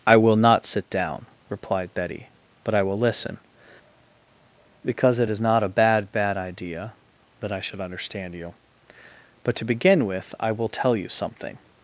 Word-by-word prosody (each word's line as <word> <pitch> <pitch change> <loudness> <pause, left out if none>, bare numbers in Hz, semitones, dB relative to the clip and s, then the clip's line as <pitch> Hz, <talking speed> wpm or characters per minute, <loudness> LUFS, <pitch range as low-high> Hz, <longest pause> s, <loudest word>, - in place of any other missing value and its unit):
"I 115 +1 +10
will 110 0 +6
not 115 +1 +6
sit - - -1
down," - - -4 0.2
replied 95 -2 -5
Betty, 90 -1 -6 0.4
"but 110 - -3
I 105 - +4
will 95 0 -1
listen, 115 -1 -1 1.5
because 125 -2 +2
it 120 -2 +2
is 110 0 -3
not 115 0 +4
a 100 - +1
bad 110 +1 +3
bad 100 -2 0
idea 90 +3 -8 0.5
that 105 - -7
I 95 - -4
should 100 0 -7
understand 90 0 -8
you. 85 0 -12 0.9
But - - -1
to 115 - -3
begin 140 - +4
with, 95 -1 -7
I 110 - 0
will 110 0 -3
tell 125 0 +1
you 90 -4 -6
something." - - -6
105 Hz, 165 wpm, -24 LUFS, 95-115 Hz, 1.5 s, I